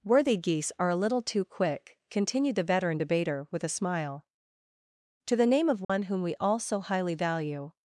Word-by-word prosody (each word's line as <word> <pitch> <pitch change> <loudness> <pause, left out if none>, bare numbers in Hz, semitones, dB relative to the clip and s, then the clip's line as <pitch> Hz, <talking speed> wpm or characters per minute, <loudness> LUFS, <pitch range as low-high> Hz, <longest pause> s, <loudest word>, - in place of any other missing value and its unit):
"Worthy 250 +3 +5
Geese 165 -5 -1
are 180 0 +2
a 175 - +2
little 220 +7 +1
too 205 -4 -1
quick," 180 -7 -3
continued 255 +6 +1
the 190 - +2
veteran 180 -2 +1
debater 155 -2 -1
with 170 0 -4
a 160 - -2
smile 155 -7 -3 1.0
"to 240 - +3
the 240 0 +5
name 285 +6 +5
of 245 -9 +1
one 195 +1 -1
whom 195 -2 -3
we 170 -3 -3
all 205 +3 +2
so 215 -2 -2
highly 185 -3 -2
value." 155 -3 -3
185 Hz, 190 wpm, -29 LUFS, 165-210 Hz, 1.0 s, Worthy